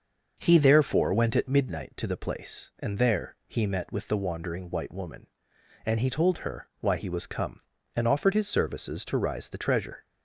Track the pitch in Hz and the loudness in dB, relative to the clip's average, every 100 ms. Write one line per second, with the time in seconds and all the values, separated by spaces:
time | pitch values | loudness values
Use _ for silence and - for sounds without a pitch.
0 | _ _ _ _ - 170 143 147 - 92 | _ _ _ _ 4 6 8 6 6 2
1 | 78 104 113 120 - 139 131 82 - - | 2 2 2 2 2 0 0 -6 -8 -6
2 | 101 92 - - - - - _ 101 101 | -4 -2 -4 -6 -8 -10 -12 _ -6 2
3 | 123 95 - _ _ 117 104 92 - 101 | 2 2 -2 _ _ -2 0 -2 -4 -6
4 | - 104 95 82 82 87 90 87 76 95 | -2 -2 -2 -4 -6 -6 -4 -4 -4 -6
5 | 90 - - _ _ _ _ _ - 113 | -8 -10 -18 _ _ _ _ _ -2 0
6 | 127 151 180 170 78 60 - _ 101 90 | 0 2 0 0 -6 -8 -14 _ -2 0
7 | 98 87 - - 85 - _ _ _ - | -2 -4 -4 -4 -6 -6 _ _ _ -2
8 | 117 143 190 196 208 101 78 - - 82 | 0 2 2 0 0 0 0 -2 -6 -6
9 | - 131 82 64 - - - 123 107 - | -4 -2 0 -2 -8 -6 -2 -2 -2 -14
10 | _ _ | _ _